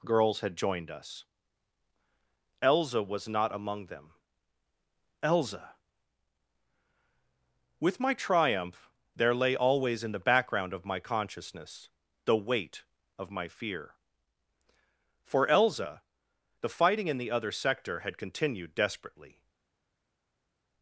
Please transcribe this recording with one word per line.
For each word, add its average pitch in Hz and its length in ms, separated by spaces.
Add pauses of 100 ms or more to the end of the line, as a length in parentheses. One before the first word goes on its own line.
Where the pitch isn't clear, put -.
Girls 110 340
had 98 160
joined 87 340
us... - 360 (1400)
Elza 131 440
was 101 220
not 107 260
among 104 320
them... 80 260 (1080)
Elza! 151 520 (2000)
With 185 200
my 262 140
triumph 117 760 (240)
there 120 200
lay 127 200
always 127 480
in 113 80
the 101 80
background 107 540
of 92 120
my 95 140
consciousness 92 920 (360)
the 113 120
weight 107 480 (340)
of 92 100
my 90 180
fear 90 480 (1300)
for 135 240
Elza... 139 540 (600)
The 117 80
fighting 190 380
in 139 120
the 120 120
other 113 220
sector - 480
had 98 160
continued 98 580
desperately. - 680 (1400)